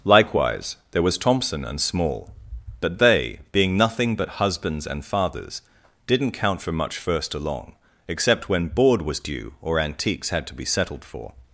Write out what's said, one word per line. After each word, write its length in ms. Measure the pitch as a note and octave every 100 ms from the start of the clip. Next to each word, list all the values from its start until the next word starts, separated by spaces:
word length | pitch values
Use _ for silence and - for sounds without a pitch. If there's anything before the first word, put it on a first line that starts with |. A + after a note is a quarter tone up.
Likewise 720 | F#2+ G#2 G#2+ E2+ B1+ G1+ - - _
there 100 | F2
was 160 | F2 E2+
Thompson 460 | B2+ C3 - D2
and 160 | B1 C#2+
Small, 540 | - F2 E2 A#1 - - - - - -
but 180 | E2+ F2+
they, 420 | A#2+ F#2+ A#1+ - -
being 260 | G2 F#2+ F#2+
nothing 380 | A2 A2+ A#2+
but 140 | G#2+ D#2+
husbands 580 | - G2+ E2+ F#2 D#2 D2+
and 180 | C#2+
fathers, 560 | - G2+ F2+ - - - _ _ _ _ -
didn't 260 | B2+ C3+
count 300 | - G#2 F2+
for 100 | -
much 240 | E2 D#2 -
first 380 | - D#2+ -
along, 400 | D2+ D2+ C2 - _ _ _ -
except 400 | E2 - A2+ -
when 200 | F2+ E2+
board 340 | E2 C3 A2+
was 180 | D#2 C#2
due 320 | - C2 A1 -
or 180 | D#2+ D#2+
"antiques" 520 | D2+ C#2+ A2+ F2+ -
had 160 | E2+ -
to 80 |
be 100 | C2+
settled 400 | C2 - F2+ C#2
for. 300 | - B1 A#1 - -